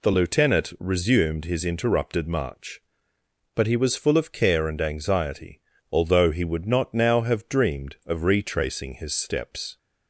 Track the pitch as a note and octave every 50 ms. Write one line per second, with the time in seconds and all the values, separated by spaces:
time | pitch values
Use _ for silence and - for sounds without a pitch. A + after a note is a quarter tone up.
0 | - G#2+ G2 F#2 F2+ - - - D3 C#3+ G#2+ E2 D2+ - - _ - F#2 F#2+ F#2
1 | F2 A2 B2+ A2 E2 D#2 D#2 D#2+ D2+ E2+ F2 E2 E2+ F2 E2+ E2+ - A#2+ F#2+ D2+
2 | C#2+ _ - F2 D#2 E2 E2+ D#2+ C2+ B1+ - _ - - - - _ _ _ _
3 | _ _ _ _ _ _ _ _ _ _ _ - G#2+ A2 A#2+ A#2 C3 B2+ - -
4 | - D3+ D3+ D#3+ D#3 - - - A#2 G2 E2+ D#2+ D#2+ D#2 D#2 D2+ D#2+ D#2 D2+ D2+
5 | D2 - G2 F2+ D#2 D2 C#2+ - D#2+ - - _ _ _ _ _ _ _ - E2
6 | E2 D#2+ F2+ F2+ F2 E2 D2+ F2 F2 E2 E2 E2 F2 G#2 B2 C3 - - - A2+
7 | A2+ A#2 A#2 A#2+ A2+ A#2+ A#2+ G#2+ - _ - C3+ B2 F#2 C#2+ C#2 C#2 C2+ - _
8 | _ D#2 E2+ D#2+ E2 F#2 G2+ G#2 G2+ - - E2 D#2+ D2+ - - - C2+ C2+ -
9 | D#2 D2 - - - - - C2 A1+ _ - - - - - _ _ _ _ _
10 | _